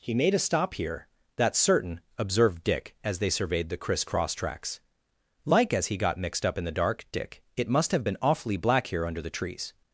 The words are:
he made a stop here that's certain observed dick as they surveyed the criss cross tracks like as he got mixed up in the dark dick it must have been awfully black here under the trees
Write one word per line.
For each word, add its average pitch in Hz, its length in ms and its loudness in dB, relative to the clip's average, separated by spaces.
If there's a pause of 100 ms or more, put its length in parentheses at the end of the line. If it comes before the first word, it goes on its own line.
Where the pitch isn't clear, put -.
he 113 120 -2
made 156 180 4
a 202 60 2
stop 170 340 0
here 80 340 -6 (280)
that's 117 240 2
certain 101 420 2 (160)
observed 98 460 2
dick - 400 -2
as 98 160 -4
they 98 100 2
surveyed 85 400 0
the 87 80 -4
criss - 260 -2
cross 85 300 0
tracks - 460 -6 (680)
like 214 300 4
as 90 120 0
he 107 80 -2
got 92 220 0
mixed 87 260 -4
up 92 140 0
in 90 60 -4
the 85 80 -2
dark 87 400 0
dick - 320 -8 (120)
it 123 140 -2
must 139 220 2
have 147 120 0
been 98 200 0
awfully 131 340 0
black 117 320 2
here 85 180 -2
under 82 160 -4
the 80 80 -6
trees - 440 -8 (200)